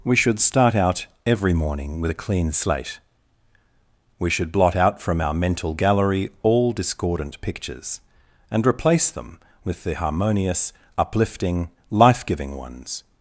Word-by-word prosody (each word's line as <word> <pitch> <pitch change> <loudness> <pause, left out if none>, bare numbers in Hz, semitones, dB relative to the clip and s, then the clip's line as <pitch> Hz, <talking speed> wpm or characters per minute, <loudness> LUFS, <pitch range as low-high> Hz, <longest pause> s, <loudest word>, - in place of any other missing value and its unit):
We 125 - +2
should 120 -3 +4
start 120 +1 +5
out 90 -3 +1 0.2
every 100 -6 +2
morning 75 -1 -3
with 80 0 -1
a 80 - -2
clean 85 -4 -2
slate. - - -2 1.2
We 85 -1 -2
should 85 -1 -1
blot 90 -3 +4
out - - +3
from 85 -1 -1
our 75 -2 -1
mental 85 -1 -2
gallery 100 +2 +2
all 120 +2 +4
discordant 85 -7 -4
pictures - - -8 0.5
and 110 +3 +1
replace 160 +6 +4
them 160 - -13 0.3
with - - -6
the - - -4
harmonious, 95 +3 -1 0.3
uplifting, 90 -6 -1 0.2
life 120 +3 +6
giving 70 -1 -4
ones. 65 -1 -10
90 Hz, 140 wpm, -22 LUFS, 80-110 Hz, 1.2 s, life